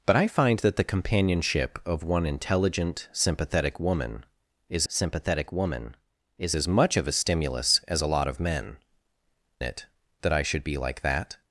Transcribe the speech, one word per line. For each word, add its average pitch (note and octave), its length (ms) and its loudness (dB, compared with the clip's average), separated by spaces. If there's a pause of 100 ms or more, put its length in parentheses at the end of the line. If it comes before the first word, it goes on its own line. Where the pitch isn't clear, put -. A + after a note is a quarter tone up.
"But G2 100 6
I F3+ 120 4
find B2 320 4
that G#2 160 2
the G2+ 80 2
companionship F2+ 1000 0
of E2 180 -4
one E2+ 220 0
intelligent, F2 840 -2
sympathetic D#2 680 0
woman C2+ 460 -2 (440)
is E2+ 180 -2
sympathetic E2+ 640 -2
woman C#2 440 -4 (420)
is E2+ 180 -2
as D#2 120 0
much A#2 300 4
of D2+ 100 2
a D2 60 -2
stimulus C#2+ 720 0
as E2 140 0
a D2+ 60 0
lot C#2+ 200 2
of C2+ 140 -4
men. D2 380 -2 (840)
It, - 240 -8 (360)
that F2 100 0
I D2+ 100 2
should C#2+ 220 -2
be C#2+ 140 -4
like C2 240 -4
that?" C#2+ 340 -2 (140)